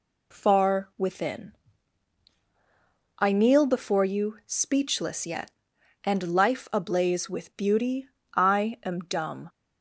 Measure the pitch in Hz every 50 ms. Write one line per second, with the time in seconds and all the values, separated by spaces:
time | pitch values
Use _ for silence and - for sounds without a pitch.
0 | _ _ _ _ _ _ - - - 214 196 196 190 196 196 196 196 _ _ -
1 | 190 185 - - 175 143 - - - 214 - _ _ _ _ _ _ _ _ _
2 | _ _ _ _ _ _ _ _ _ _ _ _ _ _ _ _ _ _ _ _
3 | _ _ _ - 208 202 196 202 220 247 269 294 302 254 254 240 - - 208 196
4 | 196 190 196 202 208 214 220 - _ - - - - _ 277 277 277 277 - -
5 | 170 165 - - - 170 165 - - - _ _ _ _ _ _ _ _ _ _
6 | - 202 202 196 180 170 170 185 196 226 262 - - - - 208 170 - 180 180
7 | 180 180 180 175 - - 185 180 - - _ - 202 202 208 220 240 247 254 262
8 | 262 _ _ _ _ _ - 180 185 190 202 202 208 226 233 _ - 190 180 175
9 | 175 _ - 170 156 151 139 131 143 170 _ _ _ _ _ _